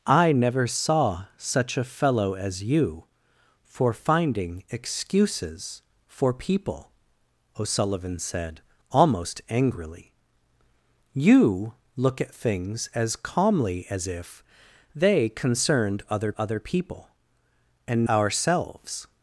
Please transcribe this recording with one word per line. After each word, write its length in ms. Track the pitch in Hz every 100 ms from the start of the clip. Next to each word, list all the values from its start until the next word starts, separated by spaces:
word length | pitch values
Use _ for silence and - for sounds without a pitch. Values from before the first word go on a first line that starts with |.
| -
"I 240 | 143 170
never 340 | 135 120 127
saw 600 | 120 - - 160 120 87 98 _
such 400 | - 135 123 -
a 60 |
fellow 500 | 123 - 143 120 98
as 300 | 95 98 92
you 420 | 104 156 110 80 _ _ _ _ _ _
for 300 | _ - 127
finding 680 | 110 - 160 165 104 87 90 -
excuses 1120 | 117 - - - 190 208 - 82 82 - - _ _ _
for 260 | - 131
people," 580 | 127 - 190 - 76 - _ _ _ _ _ _ -
O'Sullivan 600 | 107 - 101 98 92 87
said, 420 | - 90 82 78 _ _ _
almost 500 | 127 165 95 82 - -
angrily. 640 | 117 131 117 80 87 - _ _ _ _ _ _ _ _ _ _
"You 640 | 135 160 269 156 92 113 - _ -
look 240 | 127 127
at 120 | 143
things 560 | - 120 95 92 113 -
as 220 | 120 113 -
calmly 680 | - - 202 190 107 90 -
as 180 | 98 92
if 360 | 87 87 - _ - - _ _
they 340 | 147 190 190 113
concerned 760 | - 131 120 - 139 104 98 -
other 220 | 104 107 104
other 220 | 107 110
people, 540 | - 180 175 87 - _ _ _ _ _ _ _ -
and 200 | 117 117
ourselves." 1000 | 107 104 - - 170 101 - - - - _